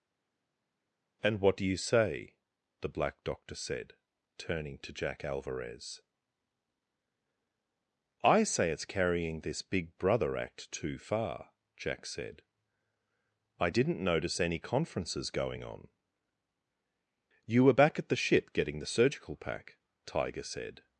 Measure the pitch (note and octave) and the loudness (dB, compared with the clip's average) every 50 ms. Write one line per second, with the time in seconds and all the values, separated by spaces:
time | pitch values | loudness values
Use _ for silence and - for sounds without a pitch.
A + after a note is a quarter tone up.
0 | _ _ _ _ _ _ _ _ _ _ _ _ _ _ _ _ _ _ _ _ | _ _ _ _ _ _ _ _ _ _ _ _ _ _ _ _ _ _ _ _
1 | _ _ _ _ - G#2+ A2+ G2+ F#2+ G2 F#2+ - G2+ F#2+ F#2+ F2+ - - - A#2 | _ _ _ _ 0 0 0 4 4 4 4 4 0 0 0 -2 0 2 4 4
2 | A2 F#2+ C#2+ A#1+ G#1 - _ _ _ _ _ _ _ _ _ _ - D#2 - E2+ | 4 2 0 -6 -10 -12 _ _ _ _ _ _ _ _ _ _ -10 -8 -2 -2
3 | D2 C#2+ - _ _ D#2+ C#2 - _ - - - - - D2 A#1+ - - - _ | -2 -2 -2 _ _ -8 -8 -8 _ -16 -14 -12 -8 -6 -6 -8 -8 -12 -18 _
4 | _ _ _ _ _ _ _ - - - F2 D#2+ D2+ C#2+ C#2 - - - D2 - | _ _ _ _ _ _ _ -16 -8 -6 -6 -6 -6 -8 -12 -12 -14 -14 -8 -6
5 | D#2+ C#2+ C2 - - D2 C#2 C2+ - C2+ B1+ B1+ B1 A#1 A#1+ B1 - - - - | -6 -6 -6 -6 -8 -6 -6 -6 -6 -6 -8 -6 -8 -10 -12 -14 -14 -16 -16 -16
6 | _ _ _ _ _ _ _ _ _ _ _ _ _ _ _ _ _ _ _ _ | _ _ _ _ _ _ _ _ _ _ _ _ _ _ _ _ _ _ _ _
7 | _ _ _ _ _ _ _ _ _ _ _ _ _ _ _ _ _ _ _ _ | _ _ _ _ _ _ _ _ _ _ _ _ _ _ _ _ _ _ _ _
8 | _ _ _ _ - A#2 E3 G#3+ A3 - - - G2+ E2 D2+ - - - - G2 | _ _ _ _ 4 6 6 6 4 2 2 0 2 2 0 -2 -6 -6 -2 0
9 | F#2 F2+ F2 F2 E2+ D#2+ D#2+ D#2 - D#2+ D2+ - - _ - F#2+ E2+ E2 _ _ | 2 2 2 2 0 -2 -6 -6 -6 -6 -8 -8 -8 _ -2 -2 -2 -4 _ _
10 | - F#2 A2 A#2 F#2 C#2 C2 B1+ A#1+ - _ - - _ - - - D#2 C#2+ - | 2 2 4 4 2 0 -2 -4 -6 -8 _ -18 -16 _ -12 -8 -6 -6 -6 -8
11 | - - G#2 A2 A2+ F2 A#1+ - - - _ _ _ _ _ - - - C2 - | -6 -4 -4 -2 -2 -4 -6 -10 -12 -18 _ _ _ _ _ -8 -6 -6 -6 -6
12 | - - - - B1 G#1+ - - _ _ _ _ _ _ _ _ _ _ _ _ | -10 -12 -10 -10 -10 -10 -12 -18 _ _ _ _ _ _ _ _ _ _ _ _
13 | _ _ _ _ _ _ _ _ _ _ _ _ F2 F2 F#2 A2 C3+ E3 E3+ - | _ _ _ _ _ _ _ _ _ _ _ _ -2 2 2 2 2 2 0 0
14 | F#2 F2+ E2+ D#2+ D#2+ E2+ - - F2+ E2+ E2+ D#2+ - - A2+ C3+ E3 - - G#2 | 0 2 2 2 0 -2 -2 -2 0 0 0 -4 -4 -2 -2 -2 -2 -2 -4 -6
15 | E2+ - - - C2+ - - C#2+ C2+ C2 B1+ B1 B1 A#1 A1 G1+ G1+ - _ _ | -6 -4 -6 -6 -8 -4 -4 -2 -2 -2 -4 -8 -10 -12 -12 -14 -18 -20 _ _
16 | _ _ _ _ _ _ _ _ _ _ _ _ _ _ _ _ _ _ _ _ | _ _ _ _ _ _ _ _ _ _ _ _ _ _ _ _ _ _ _ _
17 | _ _ _ _ _ _ _ _ _ - A2 B2 B2+ C3+ A#2+ B2+ C#3+ D#3 - - | _ _ _ _ _ _ _ _ _ 2 6 8 8 8 10 8 6 6 6 -2
18 | D#3+ _ B2 - - - C#3+ - - - _ F2 D#2 D2 D2 D2+ C#2 - - - | -2 _ -2 -2 2 4 4 4 4 2 _ -2 -2 0 -4 -6 -6 -2 2 4
19 | A#2 D3 D3+ - - - D2+ - - - A1+ G1+ - - - _ _ _ _ _ | 4 4 2 -4 -12 -12 -12 -10 -8 -8 -8 -8 -10 -18 -20 _ _ _ _ _
20 | _ - - D#2 B1+ C2 B1+ D2+ - - - C2 A#1+ G#1 - - _ _ _ | _ -6 -2 -2 -2 -2 -4 -8 -10 -10 -10 -10 -10 -10 -12 -16 _ _ _